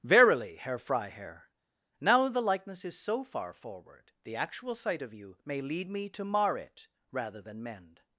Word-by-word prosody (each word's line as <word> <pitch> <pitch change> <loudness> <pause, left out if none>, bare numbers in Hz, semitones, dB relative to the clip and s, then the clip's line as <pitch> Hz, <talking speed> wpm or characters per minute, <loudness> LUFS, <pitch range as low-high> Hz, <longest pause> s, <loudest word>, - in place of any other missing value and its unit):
"Verily, 465 -4 +8
Herr 420 - -6
Freiherr, - - -5 0.5
now 260 +2 +6
the 250 -1 0
likeness 195 -2 -1
is 175 - 0
so 225 +5 0
far 260 - -7
forward, - - -16
the - - -9
actual 245 -1 -4
sight 200 -9 -1
of 115 -4 -10
you 100 -3 -17
may 145 -1 -5
lead 165 +7 -5
me 200 0 -5
to 200 +1 -7
mar 200 -2 +2
it - - -13 0.2
rather - - -6
than 110 +1 -13
mend." 95 -8 -13
190 Hz, 175 wpm, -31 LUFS, -, 0.5 s, Verily